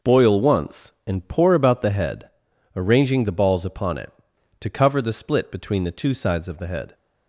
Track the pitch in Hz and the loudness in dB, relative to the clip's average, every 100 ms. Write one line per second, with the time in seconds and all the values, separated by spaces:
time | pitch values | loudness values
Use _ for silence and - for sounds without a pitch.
0 | - 127 117 101 131 117 - - - _ | 4 6 6 4 2 2 -2 -12 -18 _
1 | - 95 - - 175 175 131 123 104 101 | -6 -6 -4 0 2 4 2 2 0 -2
2 | 78 53 - _ _ _ _ 98 92 123 | -4 -6 -16 _ _ _ _ -6 2 2
3 | 135 135 104 87 95 92 92 - 95 69 | 4 0 -2 0 0 0 -4 -6 -6 -6
4 | - _ _ _ _ _ 104 - 139 143 | -10 _ _ _ _ _ -12 0 0 2
5 | 113 110 - 143 - 92 - 101 87 - | -4 -8 -4 -4 -4 -12 -6 -4 -4 -4
6 | 139 127 - 85 90 85 87 85 50 _ | -6 -2 -2 -4 -6 -10 -8 -8 -10 _
7 | _ _ | _ _